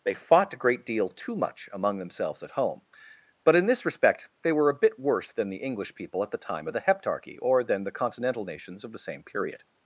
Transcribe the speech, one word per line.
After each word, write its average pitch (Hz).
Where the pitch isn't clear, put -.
They 101
fought 185
a -
great 123
deal 107
too -
much -
among 98
themselves 90
at 73
home; 110
but 160
in 180
this 240
respect -
they 165
were 151
a 143
bit 220
worse 131
than 104
the 92
English 104
people 90
at 107
the -
time 80
of 80
the -
Heptarchy 190
or 127
than 104
the 95
Continental 120
nations 90
of 117
the 110
same 73
period. -